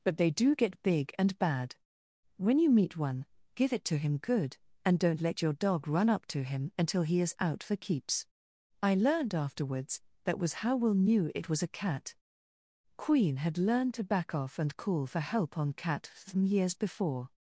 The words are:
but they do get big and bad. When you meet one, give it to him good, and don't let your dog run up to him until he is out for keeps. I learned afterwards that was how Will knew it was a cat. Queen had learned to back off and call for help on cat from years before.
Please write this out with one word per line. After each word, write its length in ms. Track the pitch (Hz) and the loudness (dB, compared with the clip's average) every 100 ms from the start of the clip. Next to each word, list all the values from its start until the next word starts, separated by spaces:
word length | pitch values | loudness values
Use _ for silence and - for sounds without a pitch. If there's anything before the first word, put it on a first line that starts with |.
but 140 | 196 165 | 0 2
they 120 | 165 | 2
do 260 | 151 254 | 4 2
get 260 | 294 214 - | 4 0 0
big 300 | 196 165 139 - | 0 2 0 0
and 200 | 196 190 | 0 2
bad. 360 | 170 131 127 - _ _ _ _ _ - | 0 0 -4 -10 _ _ _ _ _ -4
When 220 | 190 277 | 0 4
you 100 | 330 | 6
meet 280 | 226 175 160 | 6 4 0
one, 280 | 143 127 139 - - | -4 -4 -8 -18 -20
give 180 | - 254 | -2 -2
it 100 | 226 | 0
to 120 | - 151 | -2 -2
him 200 | 147 147 | 0 -2
good, 400 | - 247 139 - _ _ | 0 0 0 -6 _ _
and 140 | 185 175 | 0 4
don't 220 | 175 160 | 2 2
let 200 | 165 165 | -2 -2
your 120 | 160 | -2
dog 340 | 147 202 175 143 | 0 0 0 0
run 220 | 156 226 | 0 2
up 160 | 214 - | 0 -2
to 160 | 143 | -6
him 280 | 131 135 139 - | -4 -4 -4 -2
until 240 | 170 185 | 0 0
he 200 | 160 175 | 2 2
is 140 | 175 - | 0 -2
out 240 | 170 143 | -2 -4
for 120 | - | -4
keeps. 520 | 208 - 147 - - - _ _ _ _ _ | -6 -2 -4 -2 -6 -6 _ _ _ _ _
I 100 | 202 | 0
learned 380 | 190 240 330 247 | 2 2 2 0
afterwards 680 | 165 143 - 135 131 135 - - _ | -2 -4 -4 -4 -4 -4 -8 -8 _
that 140 | - 175 | -6 -2
was 220 | 170 - | -2 -2
how 140 | 220 | -2
Will 180 | 262 233 | 0 2
knew 380 | 196 190 226 156 | 4 4 4 2
it 160 | - 170 | -4 -4
was 140 | 156 | -2
a 40 | 170 | -2
cat. 480 | - 202 135 - - _ _ _ _ _ _ _ - | -4 -4 -4 -8 -18 _ _ _ _ _ _ _ -10
Queen 400 | - 302 180 135 | 0 4 4 2
had 200 | 160 165 | -2 0
learned 380 | 190 240 254 | 2 2 0
to 80 | 240 | -4
back 320 | 196 196 170 | -2 -2 0
off 240 | 151 135 - | -4 -4 -2
and 180 | 147 - | -4 -4
call 300 | - 165 131 | -2 -2 -2
for 140 | 175 | -4
help 360 | 147 226 160 - | -2 -2 -2 -2
on 160 | 143 | -4
cat 320 | - 170 143 - | -2 -4 -4 -6
from 320 | - - 185 | -20 -6 0
years 300 | 190 202 185 | 2 2 0
before. 560 | - 202 - 180 127 127 _ _ | -2 -6 -2 -4 -4 -8 _ _